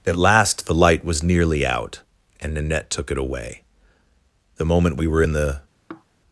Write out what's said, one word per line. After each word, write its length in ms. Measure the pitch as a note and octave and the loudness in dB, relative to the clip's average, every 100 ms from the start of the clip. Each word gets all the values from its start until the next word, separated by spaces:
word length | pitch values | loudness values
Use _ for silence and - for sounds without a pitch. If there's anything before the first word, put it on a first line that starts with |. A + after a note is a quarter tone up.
At 100 | - | -2
last 500 | F2 F#2 A2 G2+ - | 2 4 4 4 -2
the 80 | - | -2
light 320 | E2 F2 E2 | 4 4 4
was 160 | E2+ D#2 | -2 -2
nearly 440 | E2+ F2 E2 D2+ | 0 2 2 0
out, 340 | C2+ A#1+ A1+ - _ _ _ _ | -2 -4 -8 -16 _ _ _ _
and 140 | D2+ | -8
Nanette 360 | D2+ D2+ D#2 - | -6 -4 -4 -4
took 200 | - - | -8 -6
it 80 | C#2 | -6
away. 440 | C2+ C2 A1+ B1 _ _ _ _ _ _ _ _ _ _ | -4 -8 -10 -16 _ _ _ _ _ _ _ _ _ _
The 80 | |
moment 320 | D#2+ E2+ F2 C#2 | 0 2 2 0
we 100 | D#2+ | 0
were 160 | D#2+ | 2
in 120 | D#2 | 2
the 280 | D2+ D2 C#2 _ _ _ - _ _ _ | 0 -2 -6 _ _ _ -20 _ _ _